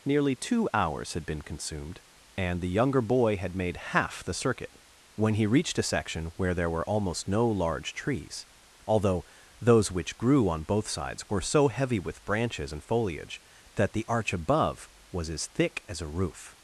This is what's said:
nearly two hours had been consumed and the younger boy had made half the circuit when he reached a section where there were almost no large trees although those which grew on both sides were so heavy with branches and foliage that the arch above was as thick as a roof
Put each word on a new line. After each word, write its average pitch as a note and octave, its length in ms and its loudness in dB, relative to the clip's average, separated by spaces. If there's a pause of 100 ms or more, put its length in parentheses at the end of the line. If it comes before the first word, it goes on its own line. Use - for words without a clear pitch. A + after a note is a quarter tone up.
nearly C#3+ 320 4
two A3+ 380 0
hours D#2 400 0
had D#2+ 140 -4
been D#2 160 -4
consumed D2+ 580 -10 (340)
and F2+ 240 -2
the F2+ 100 -2
younger B2+ 320 4
boy A2+ 360 2
had F#2 180 -6
made F2+ 360 -4
half - 320 0
the F#2 100 -6
circuit - 400 -4 (400)
when G#2+ 220 2
he G#2+ 100 4
reached C3+ 320 2
a A2+ 60 0
section E2 540 -2
where F2+ 180 0
there E2+ 160 0
were E2 180 -2
almost G2 380 -2
no A2 200 2
large E2+ 460 -2
trees - 540 -6 (400)
although G2 380 2 (360)
those A2 300 6
which F2 260 -4
grew B2 320 4
on D#2+ 140 -2
both G#2 240 0
sides - 420 -8
were G2+ 120 0
so C#3+ 260 4
heavy B2+ 320 0
with E2 260 -8
branches G2+ 480 -2
and D#2 100 -8
foliage G2 600 -4 (320)
that G2+ 180 2
the - 160 -2
arch A#2 240 0
above F2+ 560 0 (240)
was E2+ 160 -2
as D#2 200 -6
thick - 380 -2
as G2+ 140 -10
a E2 80 -6
roof E2+ 560 -4